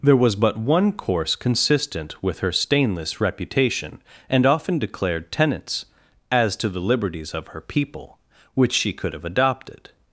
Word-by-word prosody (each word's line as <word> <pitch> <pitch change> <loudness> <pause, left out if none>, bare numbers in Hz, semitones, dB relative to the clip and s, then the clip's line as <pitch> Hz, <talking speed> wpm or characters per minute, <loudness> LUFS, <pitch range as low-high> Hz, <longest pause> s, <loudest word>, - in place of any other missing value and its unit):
There 140 -1 +8
was 120 -4 +4
but 110 +1 +2
one 165 - +3
course 85 - -1
consistent 125 - 0
with - - -2
her - - -1
stainless 100 - +1
reputation 130 -3 -1 0.3
and 130 0 +4
often 160 +4 +2
declared 85 - -4
tenets, 155 -3 0 0.4
as 115 -6 +3
to 110 - -1
the 90 -2 -6
liberties 95 -7 -2
of - - -6
her 80 - -11
people, 145 - -5 0.4
which 125 -2 +3
she 105 -5 +2
could - - -6
have - - -11
adopted. 130 +9 -1
120 Hz, 155 wpm, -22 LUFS, 90-140 Hz, 0.4 s, There